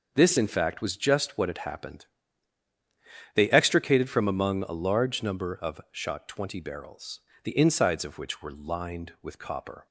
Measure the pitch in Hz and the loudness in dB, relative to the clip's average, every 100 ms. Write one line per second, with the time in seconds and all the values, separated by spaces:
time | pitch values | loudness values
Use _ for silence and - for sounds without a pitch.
0 | _ - 175 139 104 95 82 - 104 90 | _ 4 6 6 0 0 -2 -2 -6 -2
1 | - 143 - - 90 87 - 73 - 76 | 2 2 0 -2 -2 -2 -8 -10 -12 -14
2 | - _ _ _ _ _ _ _ _ _ | -20 _ _ _ _ _ _ _ _ _
3 | _ - - - 104 147 - 170 - 131 | _ -20 -2 2 8 6 6 2 4 2
4 | 127 120 101 95 98 95 98 82 90 104 | 4 0 0 2 0 0 -4 -4 0 0
5 | 127 - 107 95 90 90 82 73 _ - | 0 -2 -4 -4 -6 -6 -8 -8 _ -10
6 | - 73 - - 98 95 78 71 71 - | -8 -8 -12 -10 -8 -8 -10 -12 -14 -16
7 | - - _ _ - - 160 - 98 82 | -16 -18 _ _ -4 2 2 4 2 2
8 | 76 - 69 - 76 71 73 85 87 85 | -6 -8 -10 -8 -10 -12 -6 -6 -6 -8
9 | 82 - 80 - - 69 - - _ | -12 -12 -14 -12 -8 -8 -8 -16 _